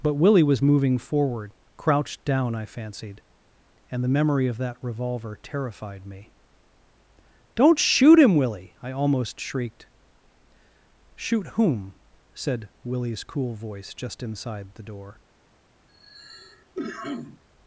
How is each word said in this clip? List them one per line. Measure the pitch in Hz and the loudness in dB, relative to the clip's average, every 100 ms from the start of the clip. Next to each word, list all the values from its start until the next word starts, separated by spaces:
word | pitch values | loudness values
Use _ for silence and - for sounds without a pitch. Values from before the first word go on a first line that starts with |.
But | 151 | 0
Willie | 143 180 208 | 4 6 6
was | 147 131 | 6 4
moving | 139 143 135 127 | 4 4 4 0
forward, | - 147 139 120 104 _ _ - | 0 0 0 -2 -10 _ _ -4
crouched | - 147 143 - | 0 0 0 -6
down, | - 135 123 | -2 0 0
I | 113 | -4
fancied, | 107 - 110 98 107 101 _ _ _ _ _ _ _ | -8 -10 -12 -12 -14 -16 _ _ _ _ _ _ _
and | 123 | -4
the | 123 | 0
memory | 139 151 143 127 | 2 2 2 0
of | 113 | -2
that | 127 120 | -8 -6
revolver | 123 113 123 123 110 107 | -10 -6 -6 -6 -8 -14
terrified | - 139 131 - 104 98 98 | -10 -8 -8 -10 -12 -12 -14
me. | 98 98 _ _ _ _ _ _ _ _ _ _ _ _ | -16 -20 _ _ _ _ _ _ _ _ _ _ _ _
"Don't | - 285 311 | 4 4 4
shoot | - - 277 320 | 0 4 8 10
him, | 262 | 8
Willie!" | 160 127 98 92 _ | 6 2 -4 -14 _
I | 127 | -10
almost | 131 143 135 120 - | -2 0 0 -2 -8
shrieked. | - 135 120 _ - _ _ _ _ _ _ _ _ _ _ _ _ | -6 -4 -6 _ -20 _ _ _ _ _ _ _ _ _ _ _ _
"Shoot | - - 226 175 | -12 -2 -2 -2
whom?" | - 214 113 95 - _ _ _ | 0 2 0 -6 -18 _ _ _
said | - - 120 104 _ | -8 -4 -4 -6 _
Willie's | 123 127 120 110 | -8 -4 -4 -8
cool | - 147 123 | -8 -6 -6
voice, | 110 110 101 95 | -6 -10 -12 -14
just | - 120 - | -12 -12 -10
inside | 117 107 120 107 98 | -10 -8 -10 -10 -12
the | - | -16
door. | 104 101 98 - _ _ _ _ _ _ _ _ _ - - - - - _ - - - - - - - _ _ | -14 -14 -16 -20 _ _ _ _ _ _ _ _ _ -20 -20 -20 -20 -20 _ -10 -10 -10 -10 -10 -12 -20 _ _